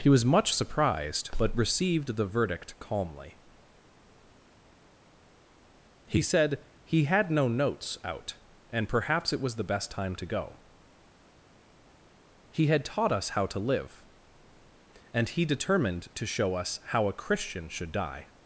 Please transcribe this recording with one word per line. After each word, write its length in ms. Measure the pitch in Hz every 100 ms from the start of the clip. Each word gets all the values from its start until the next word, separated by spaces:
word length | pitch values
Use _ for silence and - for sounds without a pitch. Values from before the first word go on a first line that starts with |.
He 80 | 143
was 160 | 135
much 260 | 117 175 214
surprised 840 | - 110 - 147 80 76 - - -
but 180 | 110
received 600 | 110 110 - 185 165 139
the 100 | 110
verdict 480 | 101 113 107 85 - -
calmly. 580 | - 107 87 71 69 - - - - - - - - - - - - - - - - - - - - - - - - - - - -
He 120 | -
said 460 | 143 175 151 139 - -
"he 200 | - 160
had 260 | 143 190 190
no 180 | 151 131
notes 480 | 117 139 - - -
out 340 | 92 82 - - - - -
and 160 | 117 107
perhaps 440 | 120 107 160 -
it 80 | 147
was 140 | 131
the 160 | 113 98
best 220 | 101 -
time 240 | - 95 90
to 100 | 85
go." 320 | 104 - - - - - - - - - - - - - - - - - - - - -
He 200 | - 151
had 180 | 156 -
taught 260 | - 214
us 160 | 104 - -
how 80 | 95
to 100 | 98
live 480 | 113 117 67 - - - - - - - - - - - -
and 160 | 120 113
he 160 | -
determined 640 | 165 135 - 196 110 87 -
to 180 | - 110
show 220 | - 98
us 260 | 90 90 -
how 220 | - 120 104
a 120 | -
Christian 500 | - 185 - 90 82
should 240 | - 85
die. 360 | 98 80 69 - -